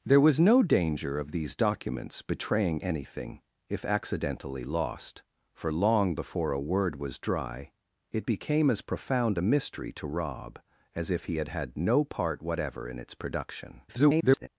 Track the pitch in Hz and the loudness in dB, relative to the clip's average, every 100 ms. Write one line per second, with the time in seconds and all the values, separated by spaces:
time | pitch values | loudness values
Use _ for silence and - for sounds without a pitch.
0 | - 139 151 139 175 247 185 110 82 76 | 6 6 8 6 6 6 6 4 4 0
1 | 73 71 73 82 73 - 107 107 - 62 | -2 -2 -2 -4 -4 0 0 0 -4 -6
2 | - - - 87 - 110 95 80 92 78 | -6 -12 -6 -6 0 0 2 0 -2 -4
3 | 67 - 58 57 _ _ _ 98 - 104 | -4 -8 -8 -12 _ _ _ -6 -2 -2
4 | - 85 76 65 71 67 64 82 69 55 | -2 -2 -2 -4 -6 -8 -2 -2 -2 -4
5 | - - _ _ _ - 82 78 104 113 | -14 -18 _ _ _ -6 -2 0 2 2
6 | 98 78 78 90 78 69 71 95 92 69 | 2 0 -4 -2 0 -2 0 0 0 -2
7 | 71 64 - 87 62 60 76 _ _ _ | -8 -6 -2 -2 -4 -8 -12 _ _ _
8 | _ 110 104 107 - 151 147 110 - 90 | _ -4 -2 -4 0 2 2 2 -2 -6
9 | - 127 117 87 95 143 - - 60 - | 0 0 2 2 2 2 0 -8 -8 -6
10 | 76 82 78 60 57 - _ _ _ 87 | -4 -2 -4 -6 -12 -14 _ _ _ -6
11 | 85 87 - 78 73 85 67 71 90 131 | -2 -2 0 -2 -2 -4 -6 -2 2 2
12 | 139 - 85 73 80 82 73 64 60 62 | 0 -2 -2 -2 -4 -2 -4 -6 -8 -8
13 | 60 - 71 78 - - - 62 - 123 | -12 -8 -6 -4 -6 -12 -14 -18 -14 2
14 | 151 160 123 135 - | 4 4 4 2 2